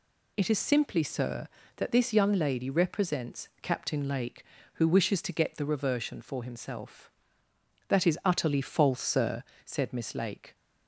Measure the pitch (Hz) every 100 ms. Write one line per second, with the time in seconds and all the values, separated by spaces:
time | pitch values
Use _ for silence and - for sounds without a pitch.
0 | _ _ _ - 196 220 - 294 294 170
1 | 147 - 131 123 143 - - - 196 240
2 | 233 214 202 202 147 127 127 139 185 -
3 | 190 139 120 - - _ - 175 - 147
4 | 139 139 120 - - - - - 160 170
5 | - 190 - 160 151 - 147 147 139 123
6 | - 123 - 131 120 120 - 120 110 -
7 | - _ _ _ _ _ _ _ _ 190
8 | 175 156 185 175 156 143 - - 139 127
9 | - 139 113 113 - - - - 131 123
10 | - 131 113 104 - _ _ _